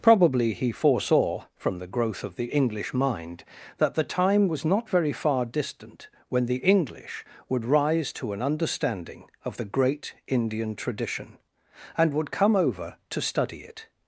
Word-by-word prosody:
Probably 145 - +6
he 125 -2 -1
foresaw, - - +2
from 90 - -3
the 90 0 -10
growth 115 -4 -2
of 95 -3 -7
the 120 +3 -4
English 130 -2 0
mind, 115 - -2 0.3
that - - +2
the 155 - +1
time 195 +5 +3
was 160 -3 -3
not 210 +7 +1
very 170 -7 +2
far 135 -5 +1
distant 135 +5 -7 0.2
when 125 -1 +1
the 125 +1 0
English 185 - +1 0.3
would 125 -3 -1
rise 150 +3 +2
to 115 -6 -5
an 100 - -6
understanding) 140 - -2 0.2
of - - -6
the 120 - -4
great 135 +7 -1
Indian 110 -3 -1
tradition - - -5 0.6
and 165 -2 +4
would 150 0 -2
come 205 +2 +4
over 115 - 0
to - - -3
study - - -1
it. - - -15
130 Hz, 160 wpm, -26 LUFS, 115-160 Hz, 0.6 s, Probably